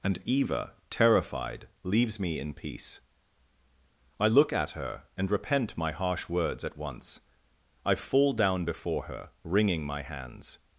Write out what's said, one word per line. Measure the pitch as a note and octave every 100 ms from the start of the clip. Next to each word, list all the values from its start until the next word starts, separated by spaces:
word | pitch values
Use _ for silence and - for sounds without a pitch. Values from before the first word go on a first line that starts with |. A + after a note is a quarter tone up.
And | G2+ F2
Eva, | A2+ C3+ A2 B1 G1+ - _
terrified, | - A#2 G#2 - C2 A#1 A1+ - _
leaves | F#2 G#2+ A#2+ G2+
me | F2+ D2+
in | D2
peace. | D2 D#2 A#1+ - - _ _ _ _ _ _ _ _ _ _ _ -
I | A2
look | A#2+ D3+
at | A2 D2
her, | E2 C2 G#1+ - -
and | F#2
repent | G2+ - C#3 A#2 -
my | D#2+
harsh | D#2 F#2 F2 -
words | F2 D#2+ B1+
at | D#2 -
once; | D2 A#1+ - - _ _ _ _ _ _
I | G2
fall | G2 - C3+ C#3
down | A2+ G2 F#2
before | E2 - F2 D#2
her; | C#2+ A#1 G1+ _
wringing | E2 G2 G#2 E2+
my | D2 C#2+
hands. | C#2 C#2+ B1+ G#1+ - - _